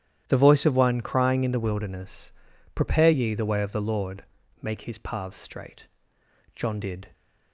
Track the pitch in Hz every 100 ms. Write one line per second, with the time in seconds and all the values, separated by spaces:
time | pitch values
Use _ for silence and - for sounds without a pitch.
0 | _ _ _ 127 143 147 156 131 127 120
1 | 104 131 127 131 127 123 110 104 101 92
2 | 92 - - - - - - - 143 -
3 | 165 151 113 104 107 104 101 107 104 107
4 | 92 98 - _ _ _ 110 107 - 110
5 | - 107 95 - - 101 95 - - _
6 | _ _ _ _ _ - 117 107 98 92
7 | 92 _ _ _ _